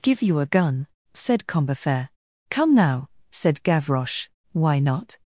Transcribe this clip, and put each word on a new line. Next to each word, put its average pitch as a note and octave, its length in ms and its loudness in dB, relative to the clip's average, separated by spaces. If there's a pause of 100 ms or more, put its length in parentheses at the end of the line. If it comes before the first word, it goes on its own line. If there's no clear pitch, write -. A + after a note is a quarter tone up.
"Give C4 200 0
you F3+ 180 2
a C#3+ 60 0
gun!" D3 420 0 (260)
said - 340 -2
Combeferre. C3+ 600 -2 (400)
"Come D4+ 260 2
now!" C#3 340 2 (220)
said - 320 -2
Gavroche, C#3+ 640 -2 (240)
"why D#3 280 0
not? C#3 380 -2 (200)